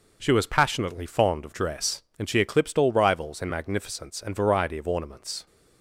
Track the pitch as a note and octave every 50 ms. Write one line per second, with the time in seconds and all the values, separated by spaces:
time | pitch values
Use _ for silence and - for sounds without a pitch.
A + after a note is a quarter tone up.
0 | _ _ _ _ - - C3 A2 F#2+ - - D3+ D3 - - - G#2 F2+ F2 F2
1 | F2 - - - A2+ F#2+ E2+ D2+ D2 D#2 - - F#2+ E2 D2 - - - - -
2 | _ _ _ - G#2+ - - A2+ G2+ - - D3+ D3+ - - D#3 C#3+ C3 A2 A2
3 | G#2 G2 F#2 E2 D#2 D2+ D2+ - F#2 F2+ F2 E2 E2 F#2+ G2 G2+ - - - -
4 | D#2+ C#2+ - - - G#2+ G2 G#2 G2+ G#2 G2+ F#2+ F2+ D#2+ D#2 D#2 C#2+ F2 F2 E2+
5 | D#2 C#2+ - - _ - - - - _ _ _ _ _ _ _